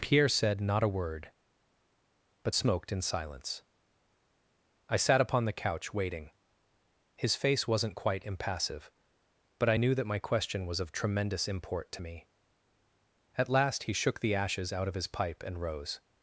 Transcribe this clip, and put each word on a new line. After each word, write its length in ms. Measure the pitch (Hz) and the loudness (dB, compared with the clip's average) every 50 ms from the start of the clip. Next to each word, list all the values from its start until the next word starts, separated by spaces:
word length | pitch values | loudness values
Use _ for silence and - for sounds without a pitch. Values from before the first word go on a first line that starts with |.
Pierre 280 | - - 143 147 147 131 | 2 4 4 6 6 4
said 300 | - - - 107 101 98 | 2 2 2 2 2 2
not 240 | 101 101 101 107 113 | 2 2 2 4 4
a 40 | |
word, 440 | 107 95 95 90 80 80 78 73 - _ _ _ _ _ _ _ _ _ _ _ _ _ _ _ _ _ _ _ _ _ _ _ | 2 2 0 -2 -4 -6 -8 -10 -14 _ _ _ _ _ _ _ _ _ _ _ _ _ _ _ _ _ _ _ _ _ _ _
but 120 | 113 - | -2 -2
smoked 380 | - - 127 95 87 - - | 2 2 2 2 2 0 -4
in 100 | 101 95 | -4 -4
silence. 640 | 90 - - 87 78 76 71 65 - - - - _ _ _ _ _ _ _ _ _ _ _ _ _ _ _ _ _ _ _ _ _ _ _ _ _ - | -2 -2 -4 -4 -4 -6 -10 -12 -10 -10 -12 -12 _ _ _ _ _ _ _ _ _ _ _ _ _ _ _ _ _ _ _ _ _ _ _ _ _ -2
I 80 | 117 | 0
sat 240 | 104 - - 135 131 | 2 4 6 6 6
upon 240 | 127 - - 123 117 | 4 4 2 2 2
the 80 | 110 - | 0 -2
couch 400 | - - 104 85 80 - - - | 0 -2 -2 -2 -2 -6 -4 -2
waiting. 380 | 101 95 90 85 82 76 73 _ _ _ _ _ _ _ _ _ _ _ _ _ _ _ _ _ | -2 -2 -2 -4 -6 -10 -14 _ _ _ _ _ _ _ _ _ _ _ _ _ _ _ _ _
His 200 | - - 120 - | -2 -2 0 0
face 320 | - - 139 143 - - | 2 2 2 2 2 2
wasn't 280 | - 113 107 117 110 92 | 0 0 2 0 -2 -4
quite 300 | - - 107 98 95 - | -2 -2 -2 -2 -2 -4
impassive, 680 | 107 98 - - - 92 87 - - 73 78 - - _ _ _ _ _ _ _ _ _ _ _ _ _ _ | -6 -6 -4 -4 -4 -2 -2 -4 -6 -6 -10 -12 -16 _ _ _ _ _ _ _ _ _ _ _ _ _ _
but 100 | 120 113 | 2 4
I 80 | 110 | 4
knew 200 | 110 120 127 131 | 4 4 4 2
that 120 | 123 117 | 2 0
my 120 | 107 107 101 | -2 -2 -4
question 480 | - - 123 110 - - - 98 92 | 0 0 0 0 0 -2 -4 -4 -2
was 120 | 87 87 82 | -2 -2 -4
of 140 | 92 85 | -4 -4
tremendous 560 | - - - 104 101 101 101 101 98 87 - - | -4 -2 0 0 2 2 0 0 -2 -2 -2 -4
import 420 | 98 92 - - 95 87 - _ | -4 -6 -4 -4 -4 -4 -4 _
to 100 | - - | -10 -10
me. 280 | 87 82 85 80 - _ _ _ _ _ _ _ _ _ _ _ _ _ _ _ _ _ _ _ _ _ _ - | -10 -10 -10 -12 -16 _ _ _ _ _ _ _ _ _ _ _ _ _ _ _ _ _ _ _ _ _ _ 0
At 100 | 131 123 | 2 4
last 360 | 127 131 139 139 - - - | 4 4 4 4 0 -2 -4
he 80 | - | -2
shook 280 | 101 - - 131 - - | -2 2 2 0 0 2
the 140 | - 110 101 | 0 2 2
ashes 380 | 98 98 95 - - 92 87 | 2 0 0 -2 -4 -4 -4
out 160 | 98 92 95 95 | -2 -2 -2 0
of 60 | 90 | -2
his 140 | 95 87 - | -4 -6 -4
pipe 340 | - - 98 87 82 _ | -2 -2 -2 -2 -2 _
and 200 | - 95 92 85 | -8 -8 -6 -4
rose. 380 | 85 82 78 73 69 - - - _ _ _ _ | -4 -4 -4 -4 -6 -8 -10 -10 _ _ _ _